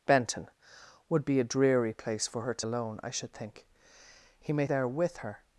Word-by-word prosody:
Benton 135 -5 +4 0.6
would 160 -5 +2
be 140 -2 +3
a - - +4
dreary 125 -2 +4
place 110 -1 -2
for 120 - -6
her 120 - -2
to 110 - -4
alone, 110 -1 -3
I - - -7
should - - -5
think. - - -13 0.7
He 155 - -4
may 145 -1 +2
there 135 -3 +1
with 170 +7 -1
her." 105 -2 -11
125 Hz, 195 wpm, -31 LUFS, 115-140 Hz, 0.7 s, Benton